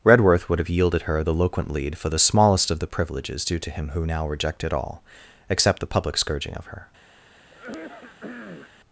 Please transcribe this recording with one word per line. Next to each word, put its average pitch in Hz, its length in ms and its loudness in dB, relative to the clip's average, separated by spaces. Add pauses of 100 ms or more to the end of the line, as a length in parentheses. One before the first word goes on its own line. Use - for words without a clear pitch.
Redworth 107 460 6
would 85 100 2
have 82 100 -2
yielded 85 340 2
her 78 200 -2
the 82 100 0
loquent 87 360 0
lead 73 280 -4
for - 120 -6
the 78 80 -2
smallest 104 540 4
of 80 80 -2
the 82 80 -4
privileges 71 580 -6
due 85 140 -2
to - 100 -8
him 76 200 -6
who 82 180 -2
now 80 200 -2
rejected 78 460 -4
all, - 300 -6 (440)
except - 320 2
the - 80 -6
public 82 300 -2
scourging - 380 -4
of - 120 -12
her. - 200 -16 (2000)